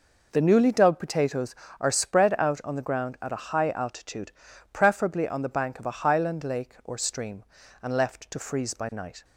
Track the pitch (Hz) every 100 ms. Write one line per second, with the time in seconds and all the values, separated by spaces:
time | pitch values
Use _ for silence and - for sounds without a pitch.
0 | _ _ _ 151 160 220 247 226 185 160
1 | 160 165 143 135 123 - - - 139 -
2 | - 185 202 - 151 147 - 139 131 131
3 | 127 131 127 117 - 160 156 - 123 -
4 | - 113 98 _ - - _ - 202 202
5 | 196 170 160 135 135 139 131 - 120 -
6 | 147 156 170 165 143 127 127 - - 123
7 | - - 110 98 - - - - 123 131
8 | 127 - - 151 - 135 120 - 113 110
9 | 90 - _